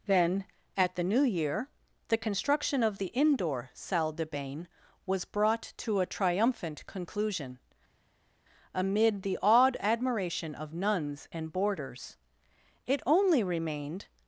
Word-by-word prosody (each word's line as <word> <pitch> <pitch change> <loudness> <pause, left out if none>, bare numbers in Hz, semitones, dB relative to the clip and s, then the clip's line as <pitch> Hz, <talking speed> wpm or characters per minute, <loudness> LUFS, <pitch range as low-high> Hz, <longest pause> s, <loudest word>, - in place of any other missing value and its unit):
Then, 190 0 +3 0.3
at 180 -1 +3
the 175 - -1
New 225 +10 +3
Year, 200 - 0 0.4
the 225 - +4
construction 235 +5 0
of 210 -3 0
the 190 - -1
indoor 180 - +1
salle 160 -4 -1
de 160 0 -3
bain 145 +3 -7 0.4
was 190 -1 -1
brought 215 +2 0
to 210 -4 -1
a 185 - +3
triumphant 185 -3 0
conclusion, 180 -8 -4 1.1
amid 200 +2 +2
the 195 -1 -2
awed 245 +5 +6
admiration 205 - -1
of 155 +1 -9
nuns 170 -6 -2
and 160 -1 -6
boarders. 155 - -3 0.7
It 275 +2 +1
only 335 -1 +5
remained 165 -2 -3
190 Hz, 125 wpm, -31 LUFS, 160-225 Hz, 1.1 s, awed